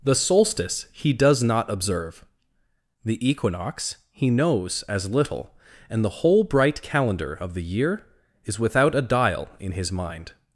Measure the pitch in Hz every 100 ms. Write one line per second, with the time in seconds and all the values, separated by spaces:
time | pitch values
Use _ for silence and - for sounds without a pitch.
0 | 135 131 - 185 214 - 90 - - -
1 | 156 123 139 135 120 113 - 101 90 87
2 | 82 - - _ _ _ _ _ _ _
3 | 113 113 127 147 107 87 90 - - -
4 | _ _ 131 120 165 120 90 - - 101
5 | 95 127 143 62 - _ _ - - 113
6 | 107 - 160 202 214 135 139 147 - 147
7 | 123 92 73 78 90 87 85 98 147 208
8 | _ _ _ _ - 101 113 131 147 143
9 | 120 123 117 85 - - 95 87 87 92
10 | 87 82 85 _ _